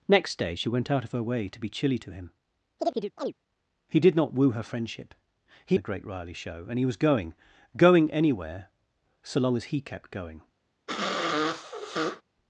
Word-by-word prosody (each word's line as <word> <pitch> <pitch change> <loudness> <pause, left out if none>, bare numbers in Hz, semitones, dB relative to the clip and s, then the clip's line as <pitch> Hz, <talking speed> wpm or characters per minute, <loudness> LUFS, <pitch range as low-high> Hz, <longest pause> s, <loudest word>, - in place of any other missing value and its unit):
Next 195 -5 +5
day 85 0 -3
she 90 - -2
went 125 +4 -1
out 140 -3 +2
of 115 - -12
her 125 -2 -2
way 115 -3 -2
to 115 - -17
be 110 -2 -6
chilly 130 +4 0
to 100 - -15
him. 90 -2 -15 1.6
He 160 - +4
did 185 +1 +7
not 155 -5 +2
woo 135 +1 +5
her 115 -1 -5
friendship. 115 -1 -8 0.5
He - - +4
the - - +3
Great - - -8
Riley 90 -2 -10
Show, 85 +1 -11
and 120 +1 -3
he 130 - +2
was 125 -2 -1
going, 125 - +2 0.4
going 170 -3 +8
anywhere, 100 - 0 0.5
so - - -2
long 125 -1 +2
as - - -5
he 145 -3 -3
kept - - -14
going. 80 -6 -11
120 Hz, 175 wpm, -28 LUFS, 95-145 Hz, 1.6 s, going